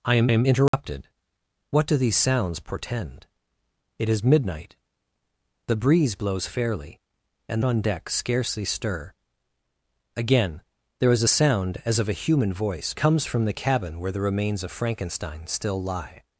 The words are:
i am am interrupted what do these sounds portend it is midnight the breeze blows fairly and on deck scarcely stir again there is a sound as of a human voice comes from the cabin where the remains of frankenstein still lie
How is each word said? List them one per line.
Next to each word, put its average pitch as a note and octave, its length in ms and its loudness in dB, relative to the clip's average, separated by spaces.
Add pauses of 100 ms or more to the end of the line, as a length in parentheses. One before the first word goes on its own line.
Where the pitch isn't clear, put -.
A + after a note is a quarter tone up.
i A#2+ 120 2
am A#2+ 160 4
am A#2 160 4
interrupted C3 600 0 (600)
what D3+ 160 2
do D#3 140 0
these A#2+ 180 2
sounds G#2+ 420 0
portend - 680 -8 (720)
it A2 100 0
is G#2+ 160 0
midnight A2 500 2 (920)
the A#2 100 2
breeze C3 380 4
blows G2 320 -2
fairly G#2+ 540 -4 (460)
and A2 180 0
on A#2+ 180 2
deck G2 260 -2
scarcely A#2+ 560 -2
stir F2+ 500 -6 (1040)
again A2+ 460 2 (380)
there B2+ 100 4
is A#2 140 4
a A2+ 100 4
sound G2+ 540 0
as A2+ 120 0
of G#2+ 80 0
a G2+ 140 -4
human B2+ 320 2
voice F#2 440 -4
comes D#3 300 2
from A#2 180 0
the G#2 80 0
cabin F#2 480 -2
where F#2 100 -2
the F#2+ 80 -4
remains G2+ 440 0
of F2+ 80 -8
frankenstein E2+ 760 -6
still G2 340 -4
lie F#2 440 -6 (160)